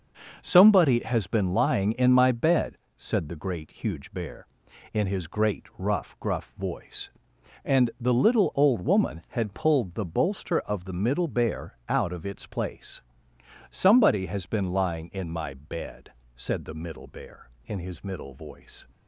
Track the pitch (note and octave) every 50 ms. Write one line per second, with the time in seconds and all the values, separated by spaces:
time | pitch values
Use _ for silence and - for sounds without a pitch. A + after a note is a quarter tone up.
0 | _ _ _ - - - - - - - - F3 G3+ A3 G3+ F#3+ E3 C#3+ B2 A#2
1 | - - B2 A2+ G2+ - - G#2+ G2 F2+ F2+ G#2+ B2+ D3+ C3+ G2+ G2 G#2 A2+ -
2 | B2+ B2+ B2+ B2+ C3 C3 B2 A#2 - D#3 F3 C#3 - - - _ _ _ _ _
3 | - - - G2+ E2 D2 F2 D#2 - F#2+ F2+ E2+ D#2 _ - - - A2 F2 C#2
4 | D2 - - F#2 E2+ C#2+ A#1+ - - _ _ _ _ - - - - - - G#2+
5 | G#2 F#2+ G2 F#2+ E2+ - - G#2 G#2+ G#2+ F#2 - _ - _ - F#2 G2+ G#2 -
6 | - - - _ - G#2+ F#2 D#2+ - _ _ G2 F#2+ F#2 E2 D#2 - - - -
7 | - - _ _ _ _ _ _ _ - - - _ - C#3 C3 B2+ A#2 - _
8 | A#2 B2+ B2 A#2+ D3+ A3 A#3 A#3 F#3+ D3+ - C#3 D3 C#3+ B2 F#2 F2+ A#2+ F#3 A3
9 | - - - D#2+ - _ - A#2+ A2+ G#2 - - - D#3+ D#3 C3+ G#2+ F2+ - A#2
10 | G2+ E2+ E2 A#2+ C#3 F#3 G#3 - - - F3 D3+ - - G#2 F#2 F2 F#2+ F2+ F2
11 | G2+ A#2+ C#3+ E3+ F3 D3+ G#2 A#2+ A#2+ A2 - - - - _ _ _ - C3 C3+
12 | G#2 F2 F2+ E2+ E2 G2 F#2+ - - - - B2 G#2+ F2+ - - - - - -
13 | _ _ _ _ _ _ _ _ _ - - - - - - - - - A#3 B3+
14 | A#3 D#3+ A2 G2 F#2 D#2+ G2 G2+ - - - G#2 F#2+ F2+ F2+ F#2+ F#2+ F2+ E2+ E2
15 | E2+ E2+ - G2 F#2 E2 E2 E2 D#2 D2 C#2+ C2+ C#2+ - E2 E2 D#2 C2 A#1+ -
16 | - - - _ _ _ _ - - - A2 F2 D#2 - D#2 D#2 E2 E2+ D2+ C2+
17 | C2+ C#2 - - C#2 C2 - - - - - _ _ - G#2+ F#2+ F2 F#2 F2 -
18 | - G2 F#2+ D#2 C#2+ C#2 C2+ C#2+ D#2+ D2 C2+ C2+ - - - - - - - _
19 | _